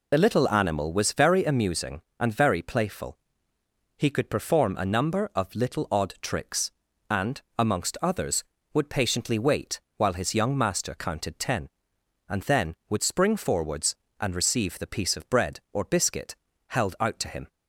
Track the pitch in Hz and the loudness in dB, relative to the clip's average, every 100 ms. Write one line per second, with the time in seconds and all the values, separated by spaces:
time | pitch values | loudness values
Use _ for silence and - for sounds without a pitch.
0 | _ 147 214 185 135 104 92 78 78 90 | _ 4 6 4 4 4 2 0 0 0
1 | 104 - 147 190 151 131 101 82 67 73 | 0 4 4 4 2 2 0 -2 -6 -10
2 | _ _ 117 104 143 87 - 123 107 - | _ _ -2 2 2 2 0 -2 -2 -6
3 | 64 - _ _ _ _ _ _ _ _ | -12 -12 _ _ _ _ _ _ _ _
4 | 147 - - 107 - 165 113 90 95 110 | 0 0 -2 -4 2 2 2 0 0 0
5 | 151 190 214 - 95 - 170 - - 101 | 0 -2 -2 -4 -4 -2 -2 -2 0 0
6 | 98 - - 85 - - - _ _ _ | 0 -6 -6 -6 -4 -6 -6 _ _ _
7 | _ 104 101 143 _ - 113 92 - - | _ 0 0 -6 _ -2 0 0 -4 -4
8 | 170 185 73 - - _ _ 151 147 - | -2 -2 -4 -4 -6 _ _ -2 -2 0
9 | 120 123 - 110 131 104 - - _ _ | 0 0 -2 0 2 0 -2 -10 _ _
10 | 104 90 92 110 113 139 110 92 - - | 0 0 0 2 2 2 0 -2 -8 -6
11 | - 80 82 - - 113 69 _ _ _ | -6 -6 -8 -6 -4 -4 -4 _ _ _
12 | _ _ - 98 - 139 80 - _ 104 | _ _ -6 -6 0 0 0 -6 _ -2
13 | - - 196 220 - 92 76 76 - - | 0 2 2 2 0 0 -2 -2 -4 -6
14 | _ _ 104 87 - 127 92 - - - | _ _ -4 0 0 0 -2 -4 -8 -4
15 | 87 - - 123 85 67 _ - - 175 | -4 -4 0 0 0 -6 _ -6 0 0
16 | - - - - _ _ _ 127 101 - | 0 -2 -10 -16 _ _ _ -2 -2 0
17 | 110 - 90 65 69 _ | -4 -2 -10 -8 -12 _